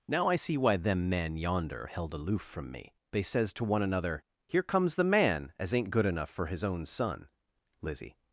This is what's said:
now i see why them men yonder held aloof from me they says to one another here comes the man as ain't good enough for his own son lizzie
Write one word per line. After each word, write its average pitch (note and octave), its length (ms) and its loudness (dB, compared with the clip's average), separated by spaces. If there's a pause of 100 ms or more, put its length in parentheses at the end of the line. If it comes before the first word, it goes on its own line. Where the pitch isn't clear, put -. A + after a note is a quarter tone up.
now E3 200 0
i F3+ 80 4
see E3 240 0
why A#2 200 6
them F2+ 320 2
men E2 280 0
yonder D#2+ 500 -2
held E2+ 260 -6
aloof E2+ 280 -2
from C2+ 300 -12
me B1 220 -14 (180)
they G2+ 120 0
says A2+ 300 0
to - 100 -4
one G#2+ 180 2
another F2+ 420 0 (240)
here F3+ 160 0
comes F#3 320 0
the F#3 80 2
man B2 560 2
as F#2 140 -2
ain't A#2+ 160 0
good G#2+ 160 2
enough E2 240 0
for F2 180 -4
his E2+ 160 -4
own F2+ 220 -2
son G#2 420 -4 (540)
lizzie C#2 340 -8 (180)